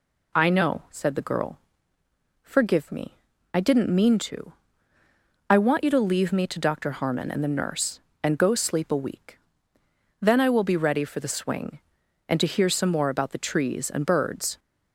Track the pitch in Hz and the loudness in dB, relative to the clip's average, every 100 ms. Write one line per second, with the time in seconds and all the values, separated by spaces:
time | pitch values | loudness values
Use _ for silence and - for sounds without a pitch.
0 | _ _ _ 160 165 185 165 - - - | _ _ _ 0 2 4 2 -2 -8 -4
1 | 151 135 - 123 - - _ _ _ _ | -2 -2 -4 -4 -4 -10 _ _ _ _
2 | _ _ _ _ _ 277 220 165 - - | _ _ _ _ _ 0 2 0 -2 -12
3 | - _ _ _ _ 180 190 254 190 180 | -12 _ _ _ _ 0 2 2 2 4
4 | 226 220 - - - _ _ _ _ _ | 4 2 -2 -10 -14 _ _ _ _ _
5 | _ _ _ _ _ 202 214 277 294 269 | _ _ _ _ _ 4 4 2 2 2
6 | 202 185 185 190 185 - 156 156 151 139 | 2 2 2 0 -2 -2 -2 -2 -8 -4
7 | 135 127 - - 147 143 - - - - | -4 -4 -4 -4 -2 -2 -4 -6 -8 -8
8 | _ _ 151 151 185 233 - 165 156 147 | _ _ -2 2 2 2 -2 -4 -2 -4
9 | 135 - - _ _ _ _ _ _ _ | -4 -12 -20 _ _ _ _ _ _ _
10 | _ _ 202 247 262 240 190 175 156 147 | _ _ 2 4 4 2 2 2 2 0
11 | 147 143 143 - - - - 151 _ _ | -2 -6 -6 -6 -6 -6 -8 -12 _ _
12 | _ _ - 165 170 - 185 - 185 165 | _ _ -2 0 0 2 0 2 0 0
13 | 139 135 135 - - 165 131 - - 165 | 0 0 -4 -6 -2 -2 -2 -4 -6 -2
14 | 147 170 120 - - - _ _ _ | 2 2 0 -4 -8 -8 _ _ _